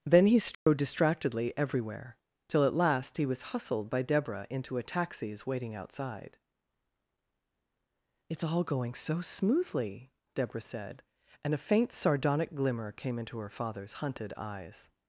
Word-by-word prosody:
Then 175 Hz, +5 st, +10 dB
he 230 Hz, +3 st, +8 dB
strode 155 Hz, -7 st, +3 dB
distractedly 140 Hz, -5 st, +1 dB
everywhere, 130 Hz, -3 st, -2 dB, 0.3 s
till 150 Hz, -3 st, +5 dB
at 135 Hz, -, +4 dB
last 150 Hz, -6 st, +2 dB
he 155 Hz, -, +2 dB
was 130 Hz, -, -4 dB
hustled 110 Hz, -, -3 dB
by 130 Hz, +1 st, +1 dB
Deborah 125 Hz, -8 st, 0 dB
into 130 Hz, 0 st, -4 dB
a 120 Hz, -, -1 dB
taxis 115 Hz, -13 st, -4 dB
waiting 125 Hz, -4 st, -4 dB
outside. 130 Hz, +2 st, -8 dB, 1.9 s
"It's 165 Hz, 0 st, -3 dB
all 165 Hz, +2 st, +2 dB
going 125 Hz, -7 st, -2 dB
so 155 Hz, +5 st, -1 dB
smoothly," 140 Hz, -, 0 dB, 0.2 s
Deborah -, -, -2 dB
said, -, -, -8 dB, 0.4 s
and 145 Hz, +1 st, 0 dB
a -, -, +2 dB
faint 215 Hz, -, +3 dB
sardonic 145 Hz, +3 st, +2 dB
glimmer 125 Hz, -7 st, -1 dB
came 125 Hz, +3 st, -5 dB
into 115 Hz, 0 st, -7 dB
her 105 Hz, -2 st, -7 dB
father's 105 Hz, -2 st, -6 dB
hunted 130 Hz, -8 st, -5 dB
eyes. 105 Hz, -3 st, -10 dB
135 Hz, 145 wpm, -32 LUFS, 115-155 Hz, 1.9 s, Then